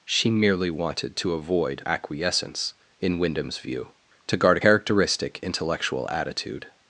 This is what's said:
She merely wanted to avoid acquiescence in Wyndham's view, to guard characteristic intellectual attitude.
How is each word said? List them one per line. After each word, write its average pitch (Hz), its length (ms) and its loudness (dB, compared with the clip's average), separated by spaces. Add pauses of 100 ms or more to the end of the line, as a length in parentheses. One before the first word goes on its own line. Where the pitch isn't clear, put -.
She - 240 0
merely 98 420 4
wanted 78 460 -4
to 90 160 -2
avoid 78 520 0
acquiescence - 880 -4 (260)
in 90 180 0
Wyndham's 76 400 -2
view, 62 340 -8 (340)
to - 100 0
guard 90 240 6
characteristic 101 840 4
intellectual 80 680 -4
attitude. - 580 -6 (220)